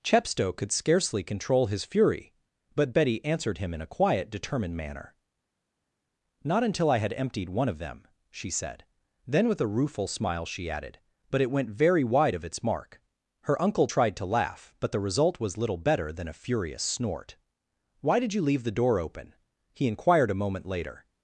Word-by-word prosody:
Chepstow 220 - +3
could 100 +3 -7
scarcely 155 - +3
control 130 +7 +1
his 105 -1 -3
fury. - - +2 0.4
But 145 -5 +2
Betty 125 -9 +3
answered 150 -8 -1
him 95 -4 -5
in 80 - -8
a 80 - -12
quiet - - +2
determined 85 -1 -4
manner. 75 -4 -10 1.3
"Not 215 +11 +2
until 170 -8 +2
I - - +5
had 105 -1 -2
emptied 115 -9 -4
one 130 +9 0
of 90 -10 -4
them," - - -11 0.2
she - - -9
said. - - -4 0.4
Then 155 - +4
with 210 -7 0
a - - +2
rueful 110 -2 -1
smile 85 -1 -3
she 90 -2 -6
added, 75 -1 -8 0.3
"But 135 0 +2
it 130 -1 +1
went 135 -5 0
very 155 - +4
wide 130 0 +4
of 85 -2 -6
its 85 - -7
mark." - - -4 0.4
Her - - 0
uncle - - +3
tried - - +2
to - - -5
laugh, - - -2
but - - -2
the - - -1
result 145 - +2
was 110 -3 -4
little 115 -4 -2
better 80 -2 +1
than 85 +1 -9
a 80 - -9
furious 95 0 -4
snort. - - -3 0.6
"Why 230 - +4
did 245 -4 -2
you 210 - +1
leave 140 -5 +1
the 115 -1 -3
door 125 +1 +4
open?" 80 - -9 0.4
he 135 - 0
inquired 125 - +4
a 100 0 -2
moment 95 -2 -3
later. 90 -5 -7
115 Hz, 190 wpm, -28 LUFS, 95-150 Hz, 1.3 s, I